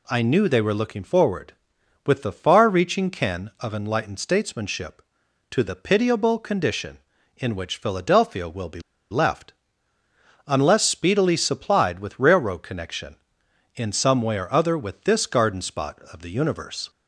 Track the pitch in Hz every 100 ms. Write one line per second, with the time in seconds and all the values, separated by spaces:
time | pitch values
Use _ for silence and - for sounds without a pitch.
0 | - 120 117 165 202 123 107 104 110 104
1 | 90 180 143 85 - _ _ _ _ _
2 | - 135 104 - - 185 226 180 175 -
3 | 185 - 110 87 104 _ 120 107 104 110
4 | 104 98 - 175 214 - 101 - 80 _
5 | _ _ _ _ _ - 95 92 - 202
6 | 247 233 226 226 - 196 135 - 73 71
7 | _ _ _ _ 127 101 90 - 113 92
8 | 90 202 226 98 85 90 87 85 - _
9 | _ 123 156 - - _ _ _ _ _
10 | _ _ _ _ - 135 143 214 - -
11 | 165 202 185 170 - 135 - 196 98 87
12 | 98 - 135 185 113 87 - 92 82 -
13 | 71 - _ _ _ _ _ - 113 -
14 | 135 131 113 104 92 139 165 165 104 -
15 | - 220 - 127 110 92 - - 76 -
16 | - - 85 104 156 90 - - - _